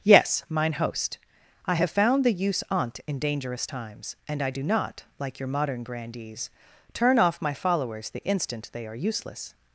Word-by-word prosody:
"Yes, 205 Hz, -1 st, +9 dB
mine 160 Hz, 0 st, +1 dB
host; 145 Hz, -, -1 dB, 0.5 s
I 180 Hz, -, +2 dB
have 170 Hz, 0 st, +2 dB
found 245 Hz, +7 st, +5 dB
the 245 Hz, -, +6 dB
use 195 Hz, 0 st, 0 dB
on't 150 Hz, -11 st, 0 dB
in 145 Hz, -3 st, -4 dB
dangerous 140 Hz, -4 st, -2 dB
times, 115 Hz, -7 st, -8 dB
and 150 Hz, -1 st, -3 dB
I 135 Hz, -, +1 dB
do 135 Hz, +1 st, -5 dB
not, 210 Hz, +7 st, 0 dB, 0.2 s
like 135 Hz, -2 st, -6 dB
your 135 Hz, -, -4 dB
modern 135 Hz, -2 st, -1 dB
grandees, 115 Hz, -2 st, -8 dB, 0.4 s
turn 245 Hz, +2 st, +5 dB
off 175 Hz, -5 st, +4 dB
my 150 Hz, -1 st, 0 dB
followers 130 Hz, -11 st, -1 dB
the -, -, -9 dB
instant 160 Hz, -, -1 dB
they 120 Hz, -1 st, -7 dB
are 110 Hz, -, -9 dB
useless." 210 Hz, -, -4 dB
145 Hz, 180 wpm, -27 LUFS, 120-185 Hz, 0.5 s, Yes